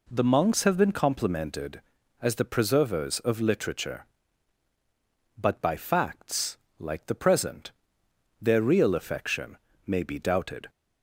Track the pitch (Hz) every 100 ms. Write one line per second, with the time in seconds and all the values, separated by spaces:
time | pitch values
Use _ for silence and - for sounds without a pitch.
0 | - 120 123 135 196 220 202 185 202 -
1 | 143 135 104 82 76 71 71 - _ _
2 | _ _ 120 - 123 - 107 135 135 85
3 | 69 - 120 110 110 104 - 78 - 64
4 | - _ _ _ _ _ _ _ _ _
5 | _ _ _ - 104 - 82 80 - 180
6 | 101 - - - - - _ _ 78 80
7 | - - 185 175 78 60 - _ _ _
8 | _ _ _ _ 113 113 113 190 127 85
9 | - 65 - - 62 - _ _ - 92
10 | 80 71 92 90 85 64 - _ _ _